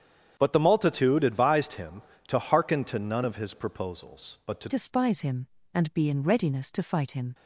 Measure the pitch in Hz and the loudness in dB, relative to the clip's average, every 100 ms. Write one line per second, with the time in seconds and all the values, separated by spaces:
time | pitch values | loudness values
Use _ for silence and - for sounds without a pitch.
0 | _ _ _ _ 139 156 160 208 170 - | _ _ _ _ 2 6 6 6 2 2
1 | 127 151 135 101 131 151 139 - 82 92 | 2 4 2 4 4 4 0 -8 -12 -14
2 | - _ - 127 - 156 165 151 123 113 | -20 _ -4 -4 4 2 2 -4 -2 -6
3 | 104 117 127 104 104 - 101 - 95 87 | -4 -2 -4 -6 -10 -8 -10 -6 -8 -8
4 | 78 - - - - - 202 262 - 254 | -16 -18 -18 -14 -10 -10 -4 -4 -2 0
5 | 254 202 143 127 127 _ _ 175 160 - | 0 -2 -2 -4 -8 _ _ -2 -2 0
6 | 151 143 147 233 165 135 135 - 180 170 | 0 0 0 0 0 -4 -4 -6 -2 -2
7 | 139 135 123 123 | -2 -6 -8 -10